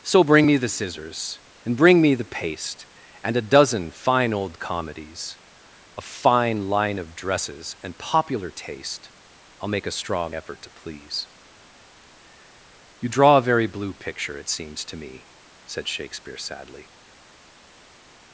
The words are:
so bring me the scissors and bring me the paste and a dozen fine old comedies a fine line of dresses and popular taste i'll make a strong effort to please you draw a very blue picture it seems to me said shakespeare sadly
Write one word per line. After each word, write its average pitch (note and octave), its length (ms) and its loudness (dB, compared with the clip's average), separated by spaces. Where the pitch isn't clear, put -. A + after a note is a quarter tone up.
so F#3+ 200 6
bring D3+ 240 8
me D3 100 6
the B2 140 0
scissors D#2+ 720 -10
and A#2 100 -2
bring E3+ 260 8
me D3 140 6
the A#2 100 -6
paste - 600 -8
and A2+ 120 -2
a A#2+ 60 2
dozen A2 500 4
fine B2+ 420 0
old F#2+ 260 -4
comedies D#2+ 800 -8
a - 40 -12
fine A#2 680 2
line G2+ 300 0
of E2 160 -12
dresses E2 680 -6
and F2+ 160 -14
popular B2 540 -2
taste - 580 -14
i'll G2 100 -6
make G2+ 180 -4
a F2 40 -4
strong E2+ 440 -4
effort D#2+ 300 -12
to - 80 -20
please - 580 -12
you B2 100 -6
draw C#3 300 8
a B2 100 2
very A#2 200 4
blue G2+ 260 -8
picture - 420 -10
it C#2+ 120 -10
seems D2+ 360 -8
to - 120 -12
me C2 340 -14
said - 220 -10
shakespeare - 500 -10
sadly C#2 540 -14